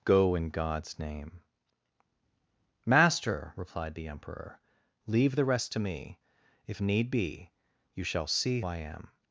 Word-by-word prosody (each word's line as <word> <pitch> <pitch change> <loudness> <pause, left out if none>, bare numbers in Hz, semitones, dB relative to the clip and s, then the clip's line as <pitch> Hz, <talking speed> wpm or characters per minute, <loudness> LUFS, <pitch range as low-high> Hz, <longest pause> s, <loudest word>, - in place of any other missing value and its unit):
Go 95 -1 +6
in 80 -2 -2
God's 80 -1 -4
name 75 +3 -10 1.4
master! 155 +7 +5
replied 80 -2 -7
the 80 0 -10
emperor, 75 -2 -13 0.5
leave 130 +5 +3
the 145 -1 +3
rest 125 -3 +1
to - - -2
me, 95 -9 -6 0.5
if 105 0 -9
need 105 +5 +1
be 100 - -3 0.4
you - - -7
shall - - -2
see 125 -1 +1
I 85 -1 -5
am. 75 -2 -11
95 Hz, 135 wpm, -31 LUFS, 80-120 Hz, 1.4 s, Go